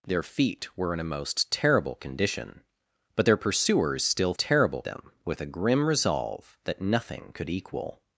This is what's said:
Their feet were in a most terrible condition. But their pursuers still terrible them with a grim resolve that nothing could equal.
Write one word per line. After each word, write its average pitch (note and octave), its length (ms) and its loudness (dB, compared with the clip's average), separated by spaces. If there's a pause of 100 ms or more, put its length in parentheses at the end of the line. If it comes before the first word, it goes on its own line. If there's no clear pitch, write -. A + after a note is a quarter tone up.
Their F2 180 0
feet - 520 -4
were F2 180 -2
in E2+ 60 -4
a E2 140 -4
most - 380 -4
terrible F#2+ 440 2
condition. C2+ 640 -4 (540)
But A2+ 100 2
their A2 120 8
pursuers F#2 680 2
still F2+ 340 2
terrible A2+ 460 2
them - 260 -12 (140)
with D#2+ 160 -4
a D2+ 60 -6
grim A#2+ 400 2
resolve C#2+ 800 -2
that - 160 -4
nothing G2 520 -2
could D#2+ 180 -6
equal. D#2+ 500 -6 (160)